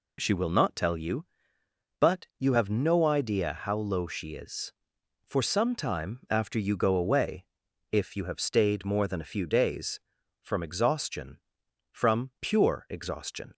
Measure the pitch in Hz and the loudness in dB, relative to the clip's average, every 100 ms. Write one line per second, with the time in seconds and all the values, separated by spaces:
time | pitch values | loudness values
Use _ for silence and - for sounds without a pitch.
0 | _ - - 92 87 95 160 - 87 85 | _ -8 -2 0 2 2 2 2 -2 0
1 | 80 123 - _ _ _ _ _ _ _ | -2 -4 -6 _ _ _ _ _ _ _
2 | 160 185 - _ 135 123 101 107 151 170 | 2 2 -10 _ 2 2 2 0 2 4
3 | 156 147 113 101 82 76 - 107 107 95 | 4 2 0 0 0 -4 -4 -2 0 -2
4 | 87 - 78 73 71 - - _ _ _ | -2 -6 -8 -10 -10 -10 -12 _ _ _
5 | _ _ _ 135 - 196 233 240 135 85 | _ _ _ -2 0 0 0 -2 -2 -2
6 | 82 123 - 110 107 117 98 98 101 92 | -4 -8 -2 -2 0 -2 0 2 2 2
7 | 90 139 85 78 _ _ _ _ _ 107 | 2 0 0 -6 _ _ _ _ _ 0
8 | - 101 87 82 - 117 104 104 98 101 | 0 -6 -6 -6 2 4 4 2 0 0
9 | 98 87 78 104 85 113 113 71 - - | 2 -2 -4 -4 0 2 2 -2 -8 -10
10 | _ _ _ _ - 95 82 87 120 151 | _ _ _ _ -4 -4 -4 0 0 0
11 | - - 65 67 _ _ _ _ _ - | -6 -8 -10 -16 _ _ _ _ _ 0
12 | 117 110 131 _ - 214 135 73 - 87 | 2 2 -2 _ -2 4 4 2 -8 -8
13 | 92 73 - - - | -6 -6 -8 -12 -14